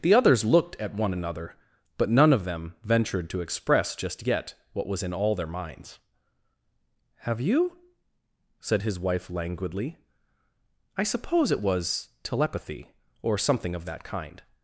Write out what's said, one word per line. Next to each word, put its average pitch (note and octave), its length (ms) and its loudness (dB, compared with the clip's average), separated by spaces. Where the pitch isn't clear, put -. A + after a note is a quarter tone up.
The F3 120 6
others G3 300 6
looked A2+ 360 4
at G2+ 160 -6
one G2+ 180 0
another, E2 420 -6
but G2+ 120 2
none C#3+ 240 8
of G#2 100 2
them E2+ 400 -6
ventured G#2+ 460 0
to F#2 120 -4
express - 540 0
just - 300 -8
yet A2+ 300 -2
what - 140 -4
was F#2+ 160 -2
in F2+ 100 -4
all G2+ 220 0
their F2 120 -4
minds. E2 520 -10
"Have A2+ 220 -4
you?" C4+ 380 0
said G2+ 240 -2
his G2+ 160 -2
wife F2+ 320 -2
languidly. F2 680 -4
"I G3+ 80 -2
suppose B3+ 480 2
it - 80 2
was F#2 500 -2
telepathy A#2+ 680 -4
or G#2+ 160 0
something G2 380 0
of E2+ 100 -8
that - 180 -10
kind. D#2+ 380 -10